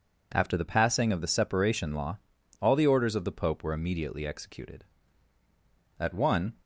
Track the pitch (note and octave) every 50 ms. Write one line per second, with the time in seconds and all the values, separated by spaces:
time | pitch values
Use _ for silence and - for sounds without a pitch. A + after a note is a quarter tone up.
0 | _ _ _ _ _ _ - G2 F#2 - - E2+ E2 - - A2 A2 A#2 - -
1 | A#2+ A2 G2 E2+ E2 E2+ - - G#2+ - - F#2 G2 G#2+ A2+ - - D2+ D2+ D2+
2 | C#2+ D2+ G2+ - _ _ _ _ _ _ - _ G2 A2 C3+ D3 D#3 C#3+ C3+ C3
3 | A#2+ A2+ G#2 G#2+ F2 G2 - - - E2 D#2 - - D#2+ D#2 D#2 E2 F2 F2+ E2
4 | D#2 C2 - D2+ D2+ D2 D2+ - - - - - - - - - - _ _ _
5 | _ _ _ _ _ _ _ _ _ _ _ _ _ _ _ _ _ _ _ _
6 | E2+ E2 - F2+ B2+ D3+ A#2 E2+ F2+ A#2 - _ _